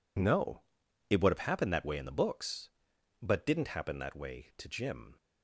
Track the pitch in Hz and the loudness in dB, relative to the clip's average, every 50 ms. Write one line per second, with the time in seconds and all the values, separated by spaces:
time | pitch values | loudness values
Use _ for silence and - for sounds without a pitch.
0 | _ _ _ 98 90 104 143 190 - - - - _ _ _ _ _ _ _ _ | _ _ _ 2 4 4 4 4 2 -2 -6 -12 _ _ _ _ _ _ _ _
1 | _ _ 101 92 90 95 80 - - - 180 - - 101 85 76 - 73 73 71 | _ _ 2 6 6 6 4 4 0 -2 0 0 2 2 2 0 0 -2 -4 -4
2 | 69 73 71 76 170 226 - _ - - - - - - _ _ _ _ _ _ | -6 -6 0 0 0 0 0 _ -8 -8 -8 -8 -12 -16 _ _ _ _ _ _
3 | _ _ _ _ 120 113 107 90 - - 156 165 139 - - 82 78 - 73 69 | _ _ _ _ 0 2 2 2 4 0 2 2 0 -4 -4 -4 -4 -4 -4 -4
4 | 67 69 - 73 71 65 64 64 - - _ - - - - - 117 135 - 62 | -6 -8 -8 -8 -10 -8 -10 -12 -14 -18 _ -18 -14 -12 -8 -6 -6 -6 -6 -8
5 | - 55 67 _ _ _ _ _ | -12 -18 -20 _ _ _ _ _